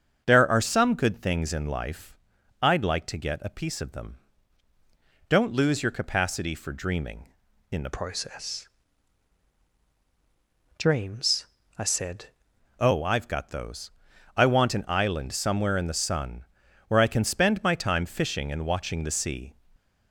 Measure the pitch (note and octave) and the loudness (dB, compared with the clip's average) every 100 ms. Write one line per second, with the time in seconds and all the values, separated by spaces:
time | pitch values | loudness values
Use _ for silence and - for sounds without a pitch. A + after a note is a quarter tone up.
0 | _ _ - B2 - A2+ - A3+ B3 A#3 | _ _ 6 6 8 4 2 2 4 4
1 | A#2+ F#2+ F#2+ E2+ D#2+ E2 D2 B1+ B1 E2 | 0 0 -2 0 0 -2 -4 -4 -6 -10
2 | - - _ _ _ _ C3 F3 G2 E2 | -14 -20 _ _ _ _ 2 2 2 0
3 | - E2 D#2 D2 - - D#3+ - C#2+ C2+ | -2 -6 -4 -4 -8 -8 -8 -6 -10 -10
4 | A1 A#1+ _ _ _ _ _ _ _ _ | -14 -16 _ _ _ _ _ _ _ _
5 | _ _ _ F3 A#3+ A#2+ C#3+ C#3+ A#2+ - | _ _ _ 4 4 2 2 2 -2 -4
6 | - G2 F2+ - E2+ D#2 - C#2+ F#2+ F2 | -2 0 0 -2 -4 -6 -8 -6 -2 -2
7 | C2+ A1 - _ _ _ _ F2 C2+ - | -4 -12 -20 _ _ _ _ -6 -6 -6
8 | F2 - - - - - - _ _ _ | -6 -8 -10 -12 -10 -12 -14 _ _ _
9 | _ _ _ _ _ _ _ _ _ _ | _ _ _ _ _ _ _ _ _ _
10 | _ _ _ _ _ _ _ - E3 C#3+ | _ _ _ _ _ _ _ -2 0 0
11 | G2 A2 - - - _ _ - A2 - | -2 -4 -2 -2 -4 _ _ -6 -4 -2
12 | F2+ F#2 - _ _ _ _ _ B2 F2 | -6 -10 -16 _ _ _ _ _ 2 2
13 | E2+ A2+ - D2+ - C#2 A1+ A1+ - _ | 0 -2 -2 -6 -6 -10 -10 -12 -16 _
14 | - - - - B2+ B2+ B2 G2+ - F2 | -20 -20 -8 4 4 6 4 0 -2 0
15 | G#2 E2 C2 - G#2+ G2+ G#2 F#2+ F2 D#2+ | 0 -2 -4 -4 0 0 2 0 0 -2
16 | - E2 B1+ A#1+ - _ _ _ _ A2 | -2 -2 -4 -10 -18 _ _ _ _ 4
17 | A2+ A#2+ G#2+ - F#3 G#3 F#3 F3 - E2+ | 4 4 0 2 2 4 0 0 0 0
18 | F2 - D#3+ - C#2+ D2+ D#2+ F2+ - E2 | 0 -2 -4 -2 -4 -4 -2 -2 -2 -4
19 | D2+ - E2+ B1+ C2 - _ _ _ _ | -2 -2 -4 -6 -10 -18 _ _ _ _
20 | _ | _